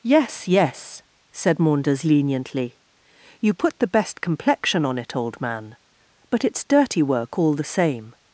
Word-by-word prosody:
"Yes, 275 -2 +2
yes," 180 -8 +1 0.3
said 165 - 0
Maunders 145 -3 +2
leniently, 135 -4 0 0.6
"you 215 -1 +2
put 340 +5 -2
the 240 - +2
best 220 -4 -1
complexion 175 - +1
on 130 -2 -2
it, 120 +2 -8
old 115 -3 -4
man, 115 -2 -7 0.5
but 240 -2 -1
it's - - -1
dirty 280 - +3
work 130 -3 -1
all 155 -4 +3
the 150 +1 -3
same." 135 - -2
150 Hz, 150 wpm, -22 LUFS, 130-195 Hz, 0.6 s, dirty